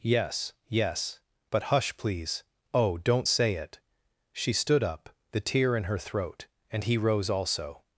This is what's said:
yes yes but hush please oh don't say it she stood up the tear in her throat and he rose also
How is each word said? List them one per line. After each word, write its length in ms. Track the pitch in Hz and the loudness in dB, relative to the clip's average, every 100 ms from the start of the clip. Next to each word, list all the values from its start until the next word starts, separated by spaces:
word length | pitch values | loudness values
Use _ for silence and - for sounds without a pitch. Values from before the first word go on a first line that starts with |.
yes 520 | 117 117 85 - - _ _ | 2 2 0 -6 -8 _ _
yes 520 | 110 101 - - - _ _ _ | 0 0 -2 -8 -10 _ _ _
but 140 | 110 | -2
hush 320 | - 139 - | 2 0 0
please 480 | - 113 90 80 - _ _ _ | -4 -4 -2 -6 -8 _ _ _
oh 240 | 127 110 87 | 2 2 2
don't 320 | 101 123 - | 2 2 2
say 280 | - 117 | 2 2
it 240 | 87 76 - _ _ _ _ _ | 0 -8 -16 _ _ _ _ _
she 200 | - - | -4 -2
stood 300 | 113 - 147 | -2 2 2
up 260 | 101 80 - _ _ | 2 -4 -14 _ _
the 80 | 107 | -4
tear 340 | - 135 127 | 0 2 2
in 100 | 117 | 2
her 140 | 92 98 | -2 -4
throat 480 | - 104 87 - - _ _ | -2 -4 -4 -8 -20 _ _
and 140 | 107 | -4
he 120 | 104 117 | 0 2
rose 320 | 110 107 95 | 4 2 2
also 540 | 98 92 - 73 - _ | 0 0 -4 -6 -12 _